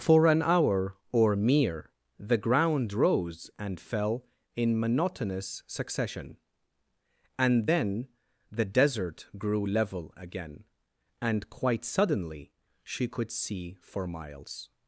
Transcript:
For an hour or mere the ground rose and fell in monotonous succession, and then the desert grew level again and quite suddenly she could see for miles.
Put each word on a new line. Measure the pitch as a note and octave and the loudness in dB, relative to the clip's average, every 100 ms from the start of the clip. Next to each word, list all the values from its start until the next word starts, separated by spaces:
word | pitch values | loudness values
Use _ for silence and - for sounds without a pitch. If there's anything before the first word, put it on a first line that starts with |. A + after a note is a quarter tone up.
| - | 6
For | D#3+ | 6
an | D#3+ D#3 | 6 4
hour | D#3+ F3 C#3 F#2+ F#2+ - _ | 4 4 4 2 -2 -6 _
or | A#2+ A2 | 4 4
mere | G2+ G#2+ D3 A2 D#2+ - _ _ - | 4 4 4 2 -2 -10 _ _ -16
the | G2+ A#2 | -2 0
ground | A2+ C3 E3 D3 A2+ | 2 2 4 2 0
rose | G2+ E3+ C#3 F2 E2 - - | 2 2 2 -2 -8 -16 -8
and | G#2 F#2 | -6 -6
fell | - A2 G#2 B2 _ _ _ | -4 -2 -2 -4 _ _ _
in | - A#2 A2+ | -2 0 2
monotonous | A2+ B2 F#3 - G#2 F#2+ - - _ | 2 0 0 -2 -4 -4 -6 -12 _
succession, | - - - A#2+ F#2+ D2 C#2+ _ _ _ _ _ _ _ _ _ - | -10 -6 -4 -4 -6 -10 -14 _ _ _ _ _ _ _ _ _ 0
and | B2+ B2 | 2 4
then | A2 E3+ G#2 G2+ B2+ _ _ _ _ | 4 2 2 -2 -6 _ _ _ _
the | G#2+ | -4
desert | G2+ B2 C#3+ A#2+ F2+ - - G2 | 0 4 2 2 -6 -6 -16 -6
grew | G#2 G#2 G2+ | -2 0 0
level | G#2 G#2+ F#2 D#2+ | 0 0 -4 -8
again | - F#2 F#2+ D#2+ D2 - _ _ _ _ _ | -14 -10 -8 -10 -14 -20 _ _ _ _ _
and | A#2 G#2+ - | -2 -2 -4
quite | - B2+ A#2 | -4 -2 -2
suddenly | - - G3 B2 E2 D#2 C2+ _ _ _ | -2 0 2 0 -4 -10 -14 _ _ _
she | - - A#2+ | -14 -4 -4
could | - A2 | -2 -6
see | - - F#2+ F2 F#2+ | -6 -6 -6 -6 -12
for | - G2+ F2+ | -10 -6 -4
miles. | E2 D2+ C#2+ C2 - - _ | -6 -10 -12 -14 -16 -16 _